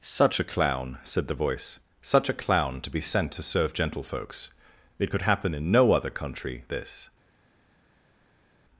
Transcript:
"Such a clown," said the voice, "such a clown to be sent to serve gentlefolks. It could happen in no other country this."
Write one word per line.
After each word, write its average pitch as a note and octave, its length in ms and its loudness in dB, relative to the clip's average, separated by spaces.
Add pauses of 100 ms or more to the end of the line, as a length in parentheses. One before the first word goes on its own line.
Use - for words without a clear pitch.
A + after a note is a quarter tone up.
"Such - 360 2
a - 40 0
clown," C2 600 0
said - 240 -2
the C2+ 120 -4
voice, C#2 400 -2 (220)
"such C3+ 260 4
a - 60 -2
clown C#2 480 0
to - 80 -10
be D#2+ 120 -4
sent E2 320 0
to E2+ 100 -6
serve D#2+ 280 2
gentlefolks. - 800 -6 (480)
It G2 140 0
could G2 140 -2
happen G2 300 0
in D2+ 200 0
no A#2+ 180 8
other D2+ 200 2
country B1+ 560 -8
this." - 420 -8 (1700)